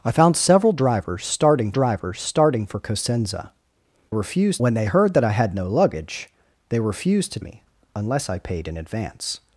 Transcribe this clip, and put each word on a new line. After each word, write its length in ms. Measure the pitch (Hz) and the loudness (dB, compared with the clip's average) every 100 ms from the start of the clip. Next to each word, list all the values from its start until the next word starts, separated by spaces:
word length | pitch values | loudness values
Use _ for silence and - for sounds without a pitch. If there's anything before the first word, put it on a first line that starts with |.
I 80 | 113 | 0
found 240 | 117 165 | 4 4
several 380 | 160 - 190 220 | 4 4 4 4
drivers 520 | 156 131 110 87 90 | 2 0 0 -4 -8
starting 460 | - - 151 147 107 | -6 2 4 4 0
drivers 500 | 131 127 117 92 - | 0 0 -2 -6 -8
starting 460 | - 160 151 123 | -4 2 2 2
for 140 | 104 104 | -4 -8
Cosenza, 720 | - 104 - 120 101 92 - _ _ _ _ _ _ | -6 -4 -2 -2 -2 -6 -12 _ _ _ _ _ _
refused 540 | 110 101 180 202 175 | -4 -2 0 0 2
when 180 | 123 | 0
they 120 | 113 107 | 2 2
heard 260 | 175 208 | 2 4
that 100 | 165 | 4
I 60 | 113 | 2
had 240 | 104 110 | 2 0
no 140 | 95 92 | 0 -2
luggage, 640 | 123 196 78 80 - - _ _ _ _ | 2 2 0 -10 -14 -16 _ _ _ _
they 80 | 117 | -2
refused 540 | 110 98 180 202 - | -2 -2 0 0 -2
to 60 | 110 | -8
me, 220 | 90 - _ _ _ | -12 -18 _ _ _
unless 340 | 104 107 139 - | -6 -2 -2 -2
I 100 | 90 | -6
paid 300 | - 87 80 | -6 -6 -6
in 80 | 82 | -10
advance. 640 | 80 110 98 - - - _ | -8 -8 -8 -10 -12 -12 _